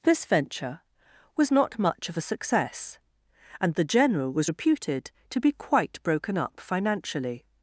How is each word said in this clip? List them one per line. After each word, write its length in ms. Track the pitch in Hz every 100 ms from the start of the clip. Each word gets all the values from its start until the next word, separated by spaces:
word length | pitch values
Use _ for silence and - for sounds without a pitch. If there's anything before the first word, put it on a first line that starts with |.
This 220 | - 330
venture 560 | - 170 139 - 131 147 _ _ _ _ _
was 160 | - 294
not 260 | 269 - -
much 320 | 185 - -
of 80 | 170
a 40 |
success, 760 | - - - 220 127 - - - _ _ _ _ - -
and 160 | 190
the 80 | 160
general 480 | 156 233 277 170 131
was 180 | 139 151
reputed 640 | 160 320 311 - 135 - _ _
to 100 | 254
be 100 | 294
quite 500 | - - 269 165 -
broken 340 | - 156 - 196
up 220 | 131 -
financially. 840 | - 185 208 202 - 147 127 120 _ _